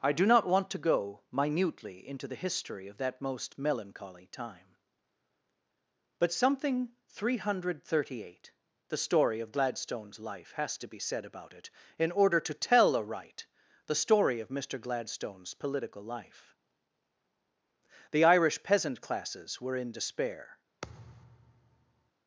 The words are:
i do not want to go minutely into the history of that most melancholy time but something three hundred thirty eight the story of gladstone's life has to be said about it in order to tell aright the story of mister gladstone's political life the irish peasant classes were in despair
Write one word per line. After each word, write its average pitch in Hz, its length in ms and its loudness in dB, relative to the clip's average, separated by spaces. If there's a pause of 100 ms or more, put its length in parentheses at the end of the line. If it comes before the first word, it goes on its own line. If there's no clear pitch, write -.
i 143 100 4
do 160 120 4
not 220 220 6
want 185 240 2
to 175 80 -6
go 117 500 2
minutely 143 760 -2
into 135 200 -8
the 123 80 -6
history 110 520 -6
of 104 100 -14
that 131 240 -4
most 135 380 -6
melancholy 101 680 -4
time 107 500 -12 (1400)
but 175 140 2
something 262 580 0 (200)
three 240 280 -4
hundred 180 460 -4
thirty 139 380 -2
eight 90 320 -16 (380)
the 151 60 -4
story 127 440 2
of 110 100 -8
gladstone's 113 680 -4
life 101 320 -10
has 151 240 -6
to 117 100 -12
be 104 140 -14
said 113 240 -4
about 90 280 -14
it 90 160 -20 (300)
in 165 140 2
order 185 260 6
to 151 160 -2
tell 214 400 6
aright 107 520 -6 (400)
the 151 80 -2
story 156 440 4
of 110 120 -8
mister 135 280 -6
gladstone's 110 760 -6
political 135 480 -4
life 107 540 -12 (1600)
the 151 100 4
irish 165 400 6
peasant 165 380 0
classes 92 600 -8
were 127 140 -4
in 123 160 -4
despair 107 720 -6 (1700)